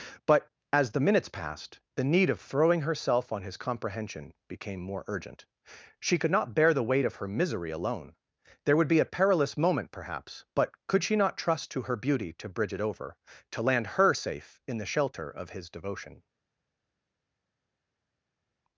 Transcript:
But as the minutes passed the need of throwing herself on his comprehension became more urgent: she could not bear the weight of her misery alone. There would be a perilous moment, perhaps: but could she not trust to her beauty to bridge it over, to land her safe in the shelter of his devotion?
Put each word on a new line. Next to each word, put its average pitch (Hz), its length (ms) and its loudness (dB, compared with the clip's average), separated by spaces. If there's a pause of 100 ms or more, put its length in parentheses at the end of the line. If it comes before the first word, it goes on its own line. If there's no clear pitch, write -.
(240)
But 151 220 6 (260)
as 139 200 2
the 147 60 0
minutes 185 300 4
passed 78 500 -10 (140)
the 131 100 -2
need 156 280 4
of 104 100 -2
throwing 165 400 2
herself 139 500 0
on 101 120 -4
his - 120 -8
comprehension 107 800 -6 (140)
became 98 320 -8
more 92 260 -6
urgent: 90 400 -8 (540)
she - 180 0
could 156 140 2
not 180 240 0
bear 156 180 6
the 139 80 2
weight 131 240 2
of 117 120 0
her 98 120 -6
misery 104 420 -2
alone. 82 460 -4 (480)
There 147 140 4
would 160 100 4
be 160 120 4
a - 160 0
perilous 180 420 2
moment, 147 340 2
perhaps: - 640 -10
but - 180 2 (160)
could 190 160 2
she 214 140 0
not 196 180 2
trust - 360 -2
to 131 100 -4
her 120 160 -2
beauty 113 340 -2
to - 160 -12
bridge 98 240 -2
it 95 80 -4
over, 98 380 -6 (340)
to 120 100 -6
land 117 360 0
her 185 160 6
safe - 560 -6
in 120 100 -6
the 104 80 -6
shelter 135 440 -2
of 90 200 -12
his 90 180 -12
devotion? 85 540 -10 (2500)